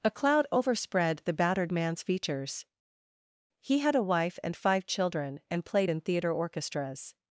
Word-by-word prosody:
A 220 - +5
cloud 285 +5 +3
overspread 200 - +1
the 175 - 0
battered 175 +2 +1
man's 165 -1 -1
features. 150 -8 -3 0.9
He 275 +1 +2
had 295 +1 +3
a 265 - +4
wife 175 -3 0
and 170 +1 -4
five 190 -1 +2
children 155 -6 -2
and 170 0 -2
played 195 -2 +2
in 160 -1 0
theatre 175 0 0
orchestras. 150 -5 -4
175 Hz, 155 wpm, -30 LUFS, 165-195 Hz, 0.9 s, A